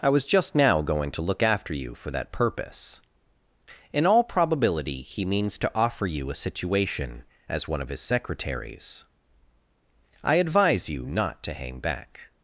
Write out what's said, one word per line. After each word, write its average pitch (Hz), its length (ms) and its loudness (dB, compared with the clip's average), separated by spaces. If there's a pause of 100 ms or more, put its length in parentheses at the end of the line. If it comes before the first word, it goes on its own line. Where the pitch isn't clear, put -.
I 139 80 4
was 139 160 4
just - 300 2
now 120 260 6
going 73 300 0
to - 100 -6
look 92 220 0
after 110 300 0
you 65 200 -6
for - 160 -10
that 67 220 -6
purpose. - 680 -2 (920)
In 151 140 2
all 226 160 6
probability 107 760 0
he 92 240 -6
means 101 340 0
to - 160 0
offer 110 320 0
you 71 220 -4
a 69 60 -4
situation 85 880 -2 (240)
as - 200 -2
one 76 140 -2
of 65 80 -6
his 67 120 -4
secretaries. - 1040 -4 (1200)
I 151 120 2
advise 170 520 4
you 69 160 -4
not 82 380 -2
to - 100 -6
hang 65 280 -10
back. - 500 -8 (140)